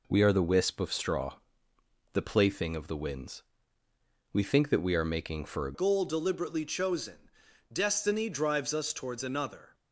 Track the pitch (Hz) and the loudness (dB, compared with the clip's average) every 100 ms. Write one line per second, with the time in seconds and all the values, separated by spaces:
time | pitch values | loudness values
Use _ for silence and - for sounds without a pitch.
0 | _ 101 104 95 85 92 - - 87 - | _ 4 6 6 4 4 2 -2 -4 -2
1 | - 78 67 - _ _ _ _ _ _ | -2 -2 -4 -8 _ _ _ _ _ _
2 | _ 98 - 110 101 101 82 80 78 78 | _ -4 2 4 4 2 -4 -4 -6 -6
3 | 73 67 71 - _ _ _ _ _ _ | -4 -6 -10 -16 _ _ _ _ _ _
4 | _ _ _ 104 98 139 143 98 90 85 | _ _ _ 0 4 2 4 2 4 2
5 | 80 80 - 78 73 - 67 67 196 196 | 2 -2 -2 -6 -4 -4 -6 -2 0 2
6 | 165 160 175 160 160 160 156 - 190 170 | 0 -2 -2 -2 -4 -4 -6 -4 -2 -2
7 | 104 85 - _ _ _ _ 117 202 - | -4 -14 -20 _ _ _ _ -4 -2 0
8 | 208 214 220 151 151 147 131 156 147 - | 0 0 -2 0 0 0 -2 -4 -4 -6
9 | 127 120 127 139 135 85 - _ _ | -6 -6 -4 -4 -4 -8 -20 _ _